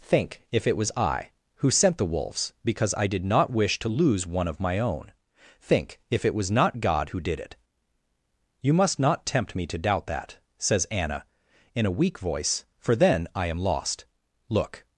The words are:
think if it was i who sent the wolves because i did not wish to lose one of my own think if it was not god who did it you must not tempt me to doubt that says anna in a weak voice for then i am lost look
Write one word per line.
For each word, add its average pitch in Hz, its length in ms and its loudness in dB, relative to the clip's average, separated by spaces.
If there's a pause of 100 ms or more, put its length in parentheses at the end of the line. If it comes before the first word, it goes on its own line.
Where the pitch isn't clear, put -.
think - 400 0 (100)
if 117 140 0
it 120 100 2
was 101 220 -2
i 73 320 0 (280)
who 139 120 2
sent 175 300 2
the 107 60 2
wolves 78 480 -4 (100)
because 113 340 0
i 107 80 0
did 98 180 -2
not 113 280 2
wish 107 280 2
to 113 100 -4
lose 110 360 2
one 87 220 -2
of 80 120 -6
my 92 200 0
own 101 340 -4 (460)
think - 400 0 (100)
if 120 160 -2
it 107 80 2
was 95 160 -2
not 117 320 0
god 80 280 0
who 92 140 -6
did 80 200 -4
it - 160 -16 (1040)
you 135 100 2
must 185 280 2
not 139 260 2
tempt - 300 -2
me 87 100 -2
to - 120 -6
doubt 95 280 0
that - 300 -8 (200)
says - 280 0
anna 78 400 -4 (500)
in 117 100 0
a 92 120 0
weak 170 240 0
voice 78 440 -4 (140)
for - 160 0
then 113 400 4
i 92 120 -2
am 82 120 -2
lost 90 460 -2 (440)
look - 360 -2 (140)